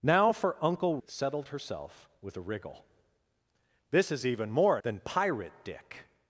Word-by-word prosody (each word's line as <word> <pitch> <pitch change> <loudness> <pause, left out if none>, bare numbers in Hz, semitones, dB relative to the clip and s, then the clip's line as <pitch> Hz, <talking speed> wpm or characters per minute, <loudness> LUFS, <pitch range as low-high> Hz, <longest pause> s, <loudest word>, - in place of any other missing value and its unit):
"Now 190 - +7
for 200 -5 -1
Uncle 170 0 +2
Settled 140 0 -4
herself 140 - -10
with 100 -1 -13
a - - -7
wriggle. 105 +2 -9 1.0
"This 185 +1 +4
is 130 -4 -3
even 110 -3 -2
more 200 - +5
than 110 -5 -4
Pirate - - -2
Dick." - - -14
145 Hz, 145 wpm, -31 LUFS, 110-175 Hz, 1.0 s, Now